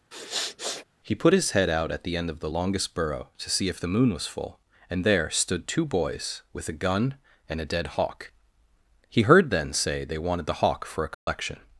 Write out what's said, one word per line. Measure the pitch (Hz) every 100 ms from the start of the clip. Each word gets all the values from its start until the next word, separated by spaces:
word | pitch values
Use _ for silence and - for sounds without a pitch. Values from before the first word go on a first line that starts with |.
| _ - - - - - - - - _
He | -
put | - 165
his | 190 -
head | 101 90
out | 80 80
at | -
the | -
end | 85 85
of | 78
the | 80
longest | 82 90 98 -
burrow | - 80 65 64 -
to | -
see | - 95
if | 85
the | 87
moon | 101 127
was | 90 -
full | - - - _ _ _
and | 92
there | 95 95 78
stood | - - 87 -
two | -
boys | 160 92 76 - - - _
with | - -
a | 78
gun | 92 95 131 135 _ _ -
and | 80
a |
dead | 76 85 76
hawk. | - - - - _ _ _ _ _ _ _ _
He | -
heard | 107 180 156
then | 87 71
say | 76 - 71
they | 71 78
wanted | 85 87 78
the | 80
hawk | 98 -
for | - -
a | 76
'collection.' | - - - - - -